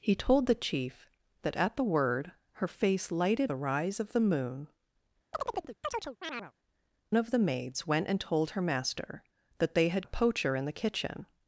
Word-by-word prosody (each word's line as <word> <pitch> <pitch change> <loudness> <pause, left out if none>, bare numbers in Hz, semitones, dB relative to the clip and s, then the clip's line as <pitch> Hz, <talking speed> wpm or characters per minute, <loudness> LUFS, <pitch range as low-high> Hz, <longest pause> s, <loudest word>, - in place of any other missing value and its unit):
He 205 -3 +4
told 260 +5 +4
the 240 - +6
chief 130 - -4 0.4
that - - -2
at 190 +6 +1
the 275 - +1
word 145 - +1 0.2
her 190 - -2
face 190 0 0
lighted 200 +11 +2
the - - -2
rise 145 - -1
of 220 -1 -4
the 240 - +3
moon. 145 - +1 2.5
Of 230 0 +3
the 255 - +3
maids 130 - 0
went 155 +4 +2
and 195 0 +2
told 160 -4 0
her 195 - -3
master 135 -7 -2 0.4
that 165 -1 +1
they 165 -1 +6
had 190 +1 -1
a - - -12
poacher 230 - +1
in 135 - -3
the 150 - -4
kitchen. 215 +1 -3
175 Hz, 165 wpm, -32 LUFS, 140-215 Hz, 2.5 s, the